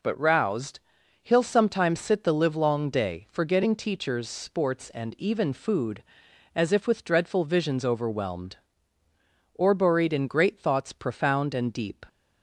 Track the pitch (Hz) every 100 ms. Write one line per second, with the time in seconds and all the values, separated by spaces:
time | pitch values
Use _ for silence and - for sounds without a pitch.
0 | 120 90 151 160 107 110 139 - _ _
1 | _ _ - 240 240 240 214 196 175 170
2 | - 208 - 151 165 156 151 147 147 135
3 | 101 85 - - 160 185 220 220 214 196
4 | - 120 113 - - - 139 131 - 120
5 | 113 - 190 220 165 127 - 190 113 104
6 | _ - _ _ _ 170 165 202 240 233
7 | - 170 175 190 151 175 151 131 123 117
8 | 117 107 98 90 92 - _ _ _ _
9 | _ _ _ _ _ - 185 196 185 170
10 | 165 151 135 151 196 - 156 135 - -
11 | 131 - 143 139 143 131 120 110 104 -
12 | - _ _ _